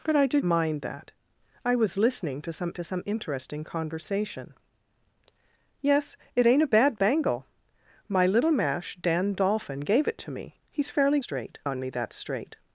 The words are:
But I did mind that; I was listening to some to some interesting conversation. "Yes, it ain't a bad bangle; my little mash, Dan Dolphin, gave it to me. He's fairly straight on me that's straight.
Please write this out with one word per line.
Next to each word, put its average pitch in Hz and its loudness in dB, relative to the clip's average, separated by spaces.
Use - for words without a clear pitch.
But 311 0
I 285 6
did 277 2
mind 160 2
that; - -10
I 247 2
was 226 0
listening 190 0
to 170 -6
some 175 -4
to 175 -6
some 180 -4
interesting 156 -4
conversation. 160 -4
"Yes, 285 2
it 247 4
ain't 269 6
a 294 2
bad 233 4
bangle; 196 2
my 185 4
little 247 4
mash, 170 0
Dan 180 0
Dolphin, 190 0
gave 208 2
it - -6
to - -10
me. 92 -10
He's - -4
fairly 285 2
straight - -6
on 131 -2
me 131 -4
that's 123 -4
straight. - -8